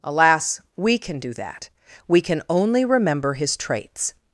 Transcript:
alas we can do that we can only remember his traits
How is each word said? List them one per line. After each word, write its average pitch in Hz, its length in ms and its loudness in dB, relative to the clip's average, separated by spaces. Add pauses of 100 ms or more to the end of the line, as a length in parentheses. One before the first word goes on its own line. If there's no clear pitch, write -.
alas 160 580 2 (140)
we 226 220 0
can 147 220 -8
do 123 160 -8
that - 360 -12 (380)
we 175 140 6
can 160 260 -2
only 220 360 2
remember 156 500 0
his 143 220 -4
traits - 580 -6 (200)